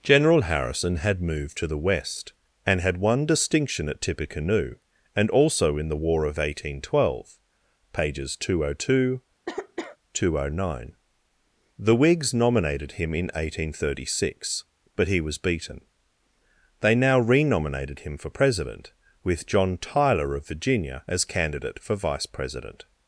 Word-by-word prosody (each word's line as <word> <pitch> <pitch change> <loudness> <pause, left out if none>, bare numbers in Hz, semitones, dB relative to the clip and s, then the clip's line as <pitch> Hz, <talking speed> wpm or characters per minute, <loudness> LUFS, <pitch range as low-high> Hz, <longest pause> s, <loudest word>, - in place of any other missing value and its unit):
General 150 +3 +7
Harrison 80 - -1
had 100 -1 0
moved 80 -3 -5
to 85 - -2
the 75 -1 -4
West 75 - -2 0.3
and 95 -2 +4
had 95 0 +1
won 115 +10 +2
distinction 150 - +2
at 75 - -6
Tippecanoe, - - -2 0.4
and 105 +1 +3
also 135 - +4
in 75 +1 -4
the 75 0 -3
War 80 -1 +1
of 75 0 -3
eighteen 75 -1 -4
twelve - - 0 0.5
(pages 70 -2 -3
two - - -1
hundred 70 -1 -3
two, 130 -1 +2 0.9
two - - +1
hundred 70 +1 -3
nine). 85 -7 -5 0.8
The 110 +3 +5
Whigs 150 -2 +4
nominated 80 - +1
him 80 -2 -4
in 85 +2 -2
eighteen 80 -1 -4
thirty 65 -2 -2
six, - - -4 0.3
but - - +1
he 95 -3 +3
was 75 0 -4
beaten. 85 -2 -4 1.0
They 110 +2 +5
now 130 +1 +5
renominated 80 - +2
him 75 -1 -10
for - - -10
President, 135 -2 0 0.3
with 90 -2 -2
John 95 -3 +2
Tyler 115 - +1
of 70 - -9
Virginia 80 - -2
as 90 0 +2
candidate 80 -6 -3
for 105 - -3
Vice 100 - -3
President. - - -10
85 Hz, 145 wpm, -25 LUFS, 75-120 Hz, 1.0 s, General